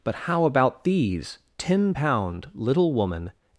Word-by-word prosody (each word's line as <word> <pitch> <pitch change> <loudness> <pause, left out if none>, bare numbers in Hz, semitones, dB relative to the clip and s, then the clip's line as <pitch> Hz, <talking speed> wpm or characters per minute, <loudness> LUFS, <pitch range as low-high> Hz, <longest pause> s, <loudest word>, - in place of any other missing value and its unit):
But - - -3
how 170 -1 0
about 130 -4 +2
these 125 - -1 0.2
ten 195 +1 +1
pound, 110 - -2
little 145 +8 +1
woman 90 -5 -3
130 Hz, 135 wpm, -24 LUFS, -, 0.2 s, about